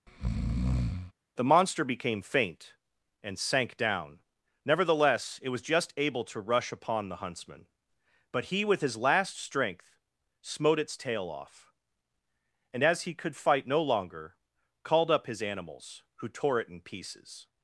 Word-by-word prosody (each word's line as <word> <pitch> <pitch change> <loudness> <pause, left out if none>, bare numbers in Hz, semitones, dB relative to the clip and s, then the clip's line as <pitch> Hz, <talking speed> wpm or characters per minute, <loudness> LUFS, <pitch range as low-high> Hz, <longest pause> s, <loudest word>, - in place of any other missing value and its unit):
The 125 - 0
monster 165 +2 +6
became 115 -4 -3
faint - - -1 0.5
and - - -9
sank - - +1
down, - - -2 0.4
nevertheless 155 -1 +3
it 130 - -4
was 125 -2 -4
just 165 +1 +1
able 145 -4 0
to 115 - -10
rush 120 +3 0
upon 110 -4 -4
the 90 - -9
huntsman, 95 -3 -12 0.6
but 125 0 -2
he 190 +3 0
with 200 -4 +2
his 140 -6 -1
last 185 - +3
strength 125 -11 -4 0.4
smote 155 +1 +1
its 150 - -3
tail 115 -7 -4
off, - - -14 1.0
and 125 +4 +1
as 170 0 +5
he 170 -1 -7
could 165 -2 -7
fight 135 0 +2
no 150 +5 +2
longer, 85 - -3 0.5
called 165 +1 +4
up 150 - +3
his 115 -4 -7
animals 95 -6 -8
who - - -9
tore - - 0
it - - -10
in 90 0 -16
pieces. - - -14
135 Hz, 145 wpm, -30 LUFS, 110-160 Hz, 1.0 s, monster